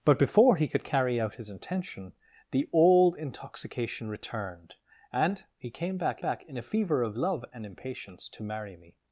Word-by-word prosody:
But 145 -3 +6
before 215 - +7
he 155 -3 +1
could - - -1
carry 125 -5 +1
out 110 -1 -2
his 115 -3 -9
intention, 100 - -6 0.4
the 135 +2 +1
old 180 +2 +7
intoxication 120 -5 -5
returned, 95 -5 -7 0.4
and 190 +5 0
he 120 - -8
came 175 +9 -4
back 180 - -2
back - - -3
in 135 -5 -11
a 120 - -7
fever 180 - +1
of 110 -1 -3
love 155 -3 -1
and 115 -3 -9
impatience 100 -2 -8
to - - -12
marry 105 -3 -6
me. 85 0 -24
125 Hz, 180 wpm, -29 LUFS, 105-170 Hz, 0.4 s, before